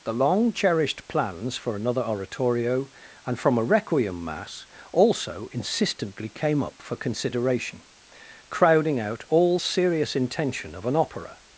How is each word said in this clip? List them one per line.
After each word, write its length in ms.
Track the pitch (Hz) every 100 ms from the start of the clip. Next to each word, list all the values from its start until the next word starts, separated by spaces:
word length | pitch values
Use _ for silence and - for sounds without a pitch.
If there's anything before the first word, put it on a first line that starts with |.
The 100 | -
long 380 | 117 135 196 233
cherished 560 | - 196 165 143 - -
plans 500 | 156 110 87 120 -
for 180 | -
another 260 | 104 117 123
oratorio, 880 | 113 104 95 - 123 120 120 127 139 - - -
and 140 | - 120
from 220 | 147 120
a 40 |
Requiem 640 | 117 208 - 151 104 87
Mass 400 | 82 78 104 - - - -
also 560 | - 226 - - - -
insistently 760 | 127 - - 202 - 107 - 110
came 360 | - 151 151
up 180 | 104 -
for 140 | -
consideration, 880 | 120 127 107 127 123 127 123 - - - - - - - - -
crowding 500 | - 175 160 156 135
out 240 | 107 117 -
all 300 | 160 175 175
serious 580 | - - 180 165 143
intention 580 | 143 127 - 143 - -
of 120 | 85
an 100 | 110
opera. 440 | 151 156 - 85 - -